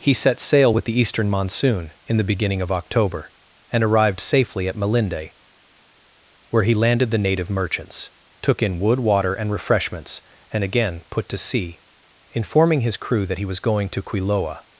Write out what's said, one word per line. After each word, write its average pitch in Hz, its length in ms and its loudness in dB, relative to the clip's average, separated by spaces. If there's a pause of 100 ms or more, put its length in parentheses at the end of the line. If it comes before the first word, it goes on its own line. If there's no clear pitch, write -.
'He 139 100 4
set 123 260 4
sail 135 340 4
with 110 140 0
the 117 120 -2
eastern 110 300 0
monsoon, 98 640 0 (140)
in 113 100 0
the 110 80 2
beginning 98 380 0
of 90 100 -2
October, 90 600 -2 (380)
and 117 140 2
arrived 107 380 2
safely 120 440 0
at 92 100 -4
Melinde, 101 560 -2 (1160)
where 113 160 2
he 113 100 2
landed 117 380 2
the 113 60 0
native 95 320 0
merchants, - 600 -4 (300)
took - 220 0
in 92 180 -2
wood, 117 220 0
water, 98 320 2
and 107 180 -4
refreshments, 92 680 -2 (280)
and 104 140 -2
again 95 460 -2
put - 200 -6
to 95 80 -2
sea, 90 440 -2 (480)
informing 151 520 2
his 113 160 -2
crew 104 280 0
that 87 140 -6
he 101 60 -4
was 95 120 -4
going 104 320 -2
to - 120 -4
Quiloa. 95 580 -4 (200)